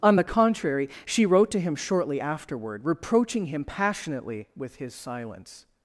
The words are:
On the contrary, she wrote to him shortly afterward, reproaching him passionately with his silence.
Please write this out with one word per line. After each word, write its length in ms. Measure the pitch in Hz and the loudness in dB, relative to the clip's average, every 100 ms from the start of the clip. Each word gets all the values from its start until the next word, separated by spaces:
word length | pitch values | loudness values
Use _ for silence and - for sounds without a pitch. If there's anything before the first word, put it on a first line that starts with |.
On 140 | 208 | 6
the 80 | 202 | 6
contrary, 640 | - 226 226 220 165 139 139 - | 4 2 2 2 -2 -2 -4 -8
she 200 | - - | -4 2
wrote 260 | 208 185 208 | 6 6 6
to 80 | 208 | 2
him 160 | 170 | -2
shortly 460 | 143 - 185 143 143 | -4 -2 -2 -2 -4
afterward, 640 | 139 156 - 131 110 104 | -4 -6 -8 -8 -8 -4
reproaching 640 | 139 160 - 226 233 226 170 | -2 -2 2 2 2 -2 -4
him 160 | 147 | -6
passionately 840 | 143 - 202 202 - 135 - 110 104 - | -8 -2 -2 -2 -8 -8 -8 -10 -12 -12
with 200 | 127 - | -14 -10
his 180 | 127 | -14
silence. 720 | - 135 123 113 95 - - _ _ | -12 -12 -10 -10 -14 -18 -20 _ _